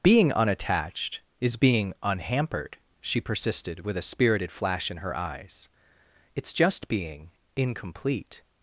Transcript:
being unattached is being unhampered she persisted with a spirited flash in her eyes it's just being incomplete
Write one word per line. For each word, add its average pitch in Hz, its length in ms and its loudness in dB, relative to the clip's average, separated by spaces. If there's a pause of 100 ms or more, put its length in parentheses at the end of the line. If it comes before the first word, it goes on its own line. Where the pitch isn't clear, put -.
being 202 300 8
unattached 95 880 -2 (180)
is 120 180 0
being 110 440 4
unhampered 101 760 -4 (240)
she - 200 -2
persisted 101 680 -2
with 98 120 -4
a 87 60 -2
spirited 107 500 2
flash 92 380 -2
in 87 80 -8
her 87 160 -6
eyes 78 540 -8 (680)
it's - 180 -6
just - 360 2
being 82 420 -6 (260)
incomplete 123 840 -4 (200)